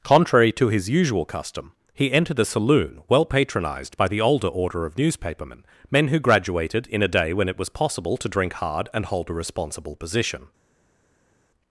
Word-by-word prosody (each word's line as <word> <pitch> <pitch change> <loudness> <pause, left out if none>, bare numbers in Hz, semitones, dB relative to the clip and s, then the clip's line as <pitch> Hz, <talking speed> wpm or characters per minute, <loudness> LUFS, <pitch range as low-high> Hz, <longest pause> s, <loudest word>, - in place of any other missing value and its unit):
Contrary 135 -6 +6
to 125 +2 +1
his 105 -2 -1
usual 145 - +2
custom, - - -10 0.2
he 140 -1 0
entered 160 -2 +2
a 110 - +4
saloon 110 - +1
well 160 - +5
patronized 135 -2 -2
by - - +3
the 105 +1 -2
older 120 -3 +3
order 90 -2 -3
of 80 0 -9
newspapermen, 140 - -4 0.3
men 140 +3 +4
who 160 +3 +1
graduated 105 - +1
in 105 -2 -2
a 100 - +3
day 85 -1 +1
when 100 0 0
it 95 - -6
was - - -4
possible - - -3
to - - -6
drink - - -1
hard - - -5
and 110 -4 -3
hold 90 -3 -5
a - - -5
responsible 80 -3 -7
position. 110 +8 -3
110 Hz, 180 wpm, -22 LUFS, 90-140 Hz, 0.3 s, Contrary